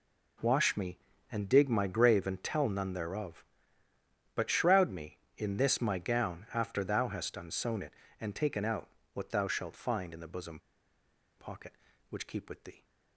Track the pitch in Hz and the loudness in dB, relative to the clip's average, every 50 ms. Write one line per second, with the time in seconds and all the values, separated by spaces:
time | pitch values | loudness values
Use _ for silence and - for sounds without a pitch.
0 | _ _ _ _ _ _ _ - - 117 127 147 - - - 107 98 90 90 _ | _ _ _ _ _ _ _ -2 2 2 4 4 2 0 0 -2 -4 -4 -6 _
1 | _ _ _ _ _ _ - 104 101 95 123 139 147 135 120 104 101 95 92 110 | _ _ _ _ _ _ -4 -4 0 6 8 6 8 8 2 2 2 0 4 6
2 | 120 123 110 101 87 98 95 92 - - - 156 143 110 98 98 95 95 90 90 | 6 6 6 6 2 0 -4 -4 -6 -4 0 0 0 2 0 0 -2 -2 -2 -4
3 | 82 85 92 107 104 87 - - - _ _ _ _ _ _ _ _ _ _ _ | -4 -4 -4 -6 -6 -8 -10 -16 -20 _ _ _ _ _ _ _ _ _ _ _
4 | _ _ _ _ _ _ _ - 113 - - - - 170 190 196 185 135 95 85 | _ _ _ _ _ _ _ -4 -2 -2 -2 2 4 6 6 6 6 2 0 -8
5 | 76 76 - _ _ _ _ - 110 101 98 104 135 135 - - 120 107 95 92 | -8 -10 -14 _ _ _ _ -4 -2 -2 2 2 2 2 2 0 0 0 0 -2
6 | 87 - 120 120 117 95 85 82 104 - - 117 113 - - - 98 92 104 113 | -2 -2 0 0 0 -2 -4 -8 -12 -6 -4 -4 -4 -2 -2 -4 -2 0 0 0
7 | 127 113 95 90 80 - - - 87 85 - - - 120 117 104 82 73 - - | 0 0 -4 -6 -6 -6 -8 -10 -10 -8 -8 -4 -2 -2 -2 -2 -4 -8 -12 -20
8 | - - - _ 113 107 98 - 151 147 - - 101 110 110 87 - _ _ _ | -20 -20 -12 _ -6 -6 -2 -2 -2 -2 0 0 -2 0 -2 -4 -6 _ _ _
9 | _ _ _ 101 98 - - 104 101 95 - - 92 82 - - - 127 117 101 | _ _ _ -8 -6 -2 0 0 0 0 -2 -4 -4 -8 -10 -6 -4 -2 -2 -2
10 | 92 85 82 82 85 80 87 92 87 82 80 78 _ _ _ _ _ _ _ _ | -2 -6 -8 -10 -10 -8 -8 -8 -8 -8 -12 -12 _ _ _ _ _ _ _ _
11 | _ _ _ _ _ _ _ _ - - 101 - - - _ _ _ _ _ _ | _ _ _ _ _ _ _ _ -12 -12 -12 -10 -14 -18 _ _ _ _ _ _
12 | _ _ - 101 - - - 104 - - - - _ 92 - - _ _ _ _ | _ _ -10 -10 -10 -6 -8 -8 -6 -8 -14 -12 _ -16 -16 -16 _ _ _ _
13 | _ _ _ | _ _ _